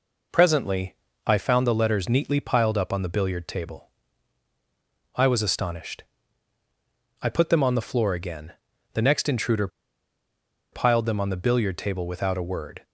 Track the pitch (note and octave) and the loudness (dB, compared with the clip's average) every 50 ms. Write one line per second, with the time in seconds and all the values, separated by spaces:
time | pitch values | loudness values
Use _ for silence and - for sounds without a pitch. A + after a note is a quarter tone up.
0 | _ _ _ _ _ _ - - F3 E3 D#3 C#3 - G2+ G2 F#2+ F#2+ F#2 _ _ | _ _ _ _ _ _ 4 4 6 6 4 0 0 0 -2 -2 -2 -6 _ _
1 | _ _ _ _ _ - G#2+ G2+ - - B2+ B2 B2+ B2 A2+ A2 A2+ G#2+ A2 G2+ | _ _ _ _ _ 2 2 2 4 2 2 4 4 2 2 2 2 2 0 0
2 | F2 A#2 A#2+ C#3 - - C#3+ C#3+ - - - B2 A2+ A2 G#2+ G#2 F#2 - G2 G2 | 0 0 0 0 0 0 -2 -2 0 0 2 2 2 2 2 0 -2 0 -2 -2
3 | F#2+ F2 F2+ G#2 G2 F#2+ F#2 F2+ E2+ - - F#2+ E2 D#2 E2 D#2 - _ _ _ | -2 -2 0 -2 -2 0 -2 -6 -8 -6 -6 -6 -6 -6 -10 -16 -16 _ _ _
4 | _ _ _ _ _ _ _ _ _ _ _ _ _ _ _ _ _ _ _ _ | _ _ _ _ _ _ _ _ _ _ _ _ _ _ _ _ _ _ _ _
5 | _ _ _ B2 C3 C3+ B2 G#2+ G#2+ F#2+ - - G2 F2 E2+ E2 - - - - | _ _ _ 2 2 2 4 2 0 -2 -2 -2 -4 -4 -4 -8 -10 -12 -14 -14
6 | - _ _ _ _ _ _ _ _ _ _ _ _ _ _ _ _ _ _ _ | -16 _ _ _ _ _ _ _ _ _ _ _ _ _ _ _ _ _ _ _
7 | _ _ _ _ - A#2 - - E3 - E3+ D#3 C#3+ B2+ B2 B2 - - - B2 | _ _ _ _ -6 -2 0 0 2 2 2 2 2 2 0 0 -2 -2 -2 0
8 | A2+ G2+ F#2 F2+ F2 F#2 E2 D2+ D#2 D#2 - _ _ _ _ _ _ _ _ A2+ | 0 0 0 -2 -6 -8 -8 -10 -12 -16 -18 _ _ _ _ _ _ _ _ 0
9 | A2+ C3 D3+ - - - C3 A2+ - - A2+ G#2 G#2 F#2+ _ _ _ _ _ _ | 2 2 2 2 0 -2 -2 -2 0 0 0 0 0 -4 _ _ _ _ _ _
10 | _ _ _ _ _ _ _ _ _ _ _ _ _ _ _ - - B2 A#2+ A#2 | _ _ _ _ _ _ _ _ _ _ _ _ _ _ _ 0 2 2 2 2
11 | A2 A2+ G#2+ G2+ G2+ G2 F#2+ F2+ - B2 B2 B2 A2 G2 F2+ - - G#2 F#2+ F#2 | 2 0 -2 -2 -2 -2 -4 -2 0 0 2 2 0 -2 -4 -4 -4 -4 -4 -4
12 | F2+ F2 F2+ - G2 F#2+ F#2 F#2 F2 F2+ F#2 E2 D2+ D2 D2+ - - _ | -4 -6 -4 -4 -2 -2 -2 -2 -4 -4 -4 -6 -6 -10 -14 -18 -20 _